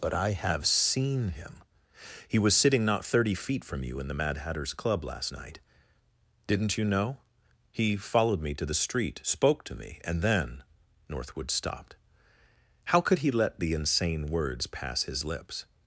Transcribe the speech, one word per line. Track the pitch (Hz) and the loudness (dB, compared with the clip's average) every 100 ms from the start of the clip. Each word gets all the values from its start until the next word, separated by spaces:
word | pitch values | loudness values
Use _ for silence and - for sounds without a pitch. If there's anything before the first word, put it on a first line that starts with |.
"But | 80 | 0
I | 82 101 | 0 0
have | 95 95 78 | 0 0 0
seen | - - - 131 135 135 107 | 2 2 2 2 0 0 -2
him. | 73 - - - _ _ - - - - | -4 -10 -16 -20 _ _ -20 -18 -18 -2
He | 113 | 4
was | 104 | 4
sitting | - 143 131 | 6 6 6
not | 107 104 | 4 0
thirty | - 120 110 | 2 2 4
feet | 95 - 85 | 0 -2 -4
from | - 69 | -4 -6
you | 64 65 | -4 -6
in | 67 | -4
the | |
Mad | 71 76 73 | -2 -2 -2
Hatter's | 80 78 69 | -4 -4 -6
Club | - 117 98 | -2 0 0
last | 65 62 - | -2 -6 -8
night. | - - - _ _ _ _ _ _ _ _ - | -8 -14 -16 _ _ _ _ _ _ _ _ -2
Didn't | 101 107 - | 0 2 0
you | |
know? | 104 98 110 135 _ _ _ _ _ | 2 2 0 -4 _ _ _ _ _
He | - 107 104 | 0 0 0
followed | - 117 113 92 | 2 4 4 2
me | 76 | -2
to | 69 | -4
the | 76 | -2
street, | 80 - 127 92 - | -2 -2 -2 -4 -4
spoke | - - 135 147 - | -6 2 2 2 -4
to | 55 | -12
me, | 53 - | -12 -10
and | - 85 | -4 0
then" | 101 101 64 62 - _ _ _ - | 2 2 0 -10 -18 _ _ _ -10
Northwood | 67 - 67 64 | -8 -8 -8 -6
stopped. | - - - - - _ _ _ _ _ _ _ _ - | -4 -4 -8 -14 -20 _ _ _ _ _ _ _ _ 2
How | 175 | 2
could | 175 175 | 4 4
he | 143 | 4
let | 117 107 - | 4 2 0
the | 82 | 0
insane | 78 76 - 87 80 76 | 0 2 2 2 0 0
words | 82 71 62 - | 0 0 -4 -8
pass | - 67 62 | -6 -6 -4
his | - 67 76 | -4 -4 -4
lips? | 82 - - - _ | -6 -8 -14 -14 _